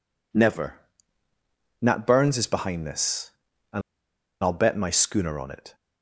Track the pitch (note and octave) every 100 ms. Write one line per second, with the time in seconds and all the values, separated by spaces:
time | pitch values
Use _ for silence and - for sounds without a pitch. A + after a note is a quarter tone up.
0 | _ _ _ G#2+ A2+ F2 D2 - _ _
1 | _ _ _ _ _ _ _ _ A#2 A2
2 | A2+ B2+ C#3+ B2+ G#2+ F2 G2 E2+ D2+ -
3 | - - - _ _ _ _ G#2 - _
4 | _ _ _ _ F#2 E2+ A2 G#2 F2+ -
5 | - G#2+ E2+ D2 C2+ - - _ _ _